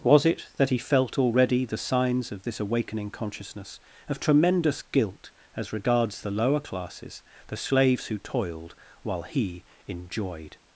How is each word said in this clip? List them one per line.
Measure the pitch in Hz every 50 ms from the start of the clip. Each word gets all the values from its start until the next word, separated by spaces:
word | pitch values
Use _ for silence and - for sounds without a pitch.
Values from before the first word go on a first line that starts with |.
| -
Was | 120 143 147 147
it | 165 170 - - - -
that | - 139 -
he | 127 120
felt | - - 147 131 131 120 - -
already | 131 123 113 127 127 120 127 123 131
the | 113 -
signs | - - - 131 127 127 127 123 127 120 -
of | 110 95 -
this | 123 110 -
awakening | 107 101 117 120 110 - - 107 104 101
consciousness | - - 120 104 - - 101 - - 104 98 - - - _ - - - -
of | - 143 -
tremendous | - - 143 147 165 180 185 180 160 156 131 -
guilt | - _ - 139 113 95 98 - - - _ _ _ _ _
as | - 110 - -
regards | 107 101 123 120 120 117 107 - -
the | - 104
lower | 101 107 113 131 147 147
classes, | 143 - - 92 90 - - - - - - - _ _ - - -
the | - 110
slaves | - - - 135 131 135 131 127 120 -
who | - 110
toiled, | 101 - - - 127 101 87 82 80 82 82 - _ - - - _ -
while | 107 95 87
he | 82 - - 143 110 92 87 87 _ _ - _ _
enjoyed? | - 92 87 90 90 - 113 101 92 85 80 80 78 - _ _ _ _